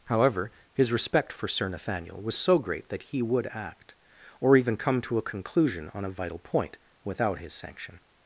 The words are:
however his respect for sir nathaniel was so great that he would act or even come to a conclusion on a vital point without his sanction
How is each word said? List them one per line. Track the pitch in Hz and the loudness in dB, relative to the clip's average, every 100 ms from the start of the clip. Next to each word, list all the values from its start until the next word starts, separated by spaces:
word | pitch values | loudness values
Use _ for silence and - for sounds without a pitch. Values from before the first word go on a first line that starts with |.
however | - 113 131 95 101 - _ | 0 2 4 2 -8 -12 _
his | - 123 | 0 2
respect | 117 - 160 - | 2 2 0 0
for | - 104 | -8 -6
sir | - 98 | -2 -4
nathaniel | 90 - 92 85 85 | -4 -6 -6 -6 -8
was | 107 - | -4 0
so | - 180 | 4 4
great | 101 78 - | 4 -6 -6
that | 98 | -10
he | - 139 | -6 -4
would | 113 123 113 | 0 0 -2
act | 110 92 - - - _ - - - | -8 -10 -14 -20 -20 _ -20 -20 0
or | 127 135 | 6 8
even | 120 110 | 6 0
come | - 127 | 0 0
to | - 113 | 0 -4
a | |
conclusion | - 101 - 175 151 90 78 | -2 -10 0 2 2 0 -10
on | 104 | -8
a | 98 | -8
vital | 92 87 82 | -6 -6 -8
point | - - 95 - _ _ | -4 -2 -2 -10 _ _
without | 101 92 113 85 | -8 -2 -2 -2
his | 85 | -6
sanction | - - - - 87 _ _ | -8 -10 -14 -16 -18 _ _